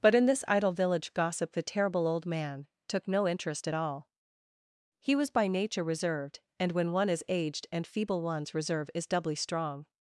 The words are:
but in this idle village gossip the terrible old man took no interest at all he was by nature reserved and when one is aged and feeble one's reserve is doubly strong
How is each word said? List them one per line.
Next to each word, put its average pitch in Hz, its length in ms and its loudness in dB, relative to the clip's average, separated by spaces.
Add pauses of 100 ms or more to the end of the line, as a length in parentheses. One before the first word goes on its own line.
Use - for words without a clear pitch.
but 214 140 8
in 247 100 6
this 262 220 4
idle 202 240 4
village 180 420 0
gossip 165 380 -2
the 170 100 -2
terrible 180 460 0
old 165 180 0
man 147 400 -6 (220)
took - 200 -4
no 196 200 2
interest 170 400 -4
at 156 80 0
all 151 360 -4 (920)
he 277 140 4
was 285 140 2
by 214 200 2
nature 190 340 0
reserved 160 560 -2 (180)
and 180 140 0
when 170 220 0
one 196 160 2
is 170 180 -2
aged 165 440 -2
and 170 140 -4
feeble 208 380 -2
one's 160 320 -4
reserve 156 400 -2
is 139 120 -4
doubly 165 280 0
strong 151 540 -4 (180)